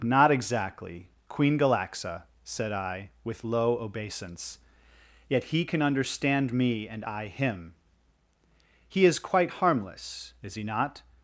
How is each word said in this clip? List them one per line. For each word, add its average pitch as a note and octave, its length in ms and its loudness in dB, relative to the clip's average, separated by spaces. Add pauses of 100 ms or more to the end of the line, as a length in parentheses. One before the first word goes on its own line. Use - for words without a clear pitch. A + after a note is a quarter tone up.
"Not C3+ 280 6
exactly. G2 760 -2 (220)
Queen D3 300 2
Galaxa," G2 640 0 (180)
said A2 300 -4
I F#2+ 380 -6 (140)
with A#2 200 -8
low A#2 340 2
obeisance," G#2 800 -10 (720)
yet B2+ 160 2
he D#3+ 200 0
can D#3 180 0
understand C#3 720 0
me A#2 360 0
and A2 160 -10
I G#2+ 260 -6
him." F#2+ 460 -4 (1120)
"He F#3+ 180 4
is F3 140 6
quite F3+ 320 2
harmless, - 840 -2 (100)
is G2 120 -10
he G#2+ 80 -6
not?" A2 400 -4 (200)